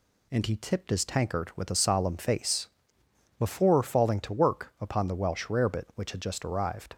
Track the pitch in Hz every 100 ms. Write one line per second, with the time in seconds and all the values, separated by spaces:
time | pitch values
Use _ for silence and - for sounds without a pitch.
0 | _ _ _ 120 110 107 - 185 - 98
1 | - 135 117 85 82 - 92 92 - 95
2 | 90 85 - 110 - - - _ _ _
3 | _ _ _ _ 117 - 190 156 123 127
4 | 113 104 - 107 156 - - _ 104 107
5 | 95 90 95 80 - 113 120 87 - -
6 | 98 95 95 - 85 92 92 87 -